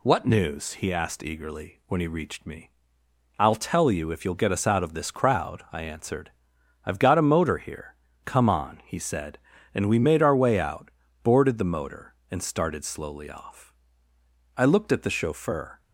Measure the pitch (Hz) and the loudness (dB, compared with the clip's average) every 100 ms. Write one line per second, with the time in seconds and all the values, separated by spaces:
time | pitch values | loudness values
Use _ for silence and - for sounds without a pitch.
0 | 123 196 - 110 82 71 - - 98 87 | 4 2 4 2 2 -4 -10 -6 -4 -2
1 | 80 - - 78 78 76 82 _ _ 92 | -4 -6 -10 -8 -10 -12 -14 _ _ -4
2 | 85 80 76 - - 78 - _ _ _ | -2 -6 -8 -12 -12 -14 -16 _ _ _
3 | _ _ _ - 107 107 - 170 156 90 | _ _ _ 2 2 2 0 2 2 2
4 | 80 82 95 87 107 90 113 95 87 80 | -2 -4 -6 0 0 0 0 0 0 -6
5 | - - 131 104 78 82 - 82 80 78 | -10 0 0 0 -4 -12 -12 -10 -8 -10
6 | - 76 82 _ _ _ _ _ - 95 | -10 -10 -10 _ _ _ _ _ -8 2
7 | 131 156 147 156 160 82 - 71 - _ | 4 6 4 4 2 -2 -6 -14 -16 _
8 | _ _ - 131 117 85 65 - - 87 | _ _ -2 2 4 2 -2 -14 -12 -10
9 | - 82 73 - _ - _ - 101 117 | -6 -8 -8 -14 _ -20 _ -2 2 4
10 | 139 156 151 135 127 101 73 78 - _ | 4 4 4 4 4 2 0 -6 -16 _
11 | _ _ 117 127 135 113 92 80 69 - | _ _ 4 6 6 2 -2 -2 -6 -12
12 | - _ _ 92 - - 82 76 - - | -20 _ _ -8 -6 -2 -2 -4 -10 -10
13 | 76 73 73 - - - - _ _ _ | -10 -10 -14 -14 -18 -20 -20 _ _ _
14 | _ _ _ _ _ - 131 196 214 131 | _ _ _ _ _ 2 4 4 2 -2
15 | 101 - 82 - - 80 67 - _ | 0 -4 -4 -6 -6 -6 -8 -16 _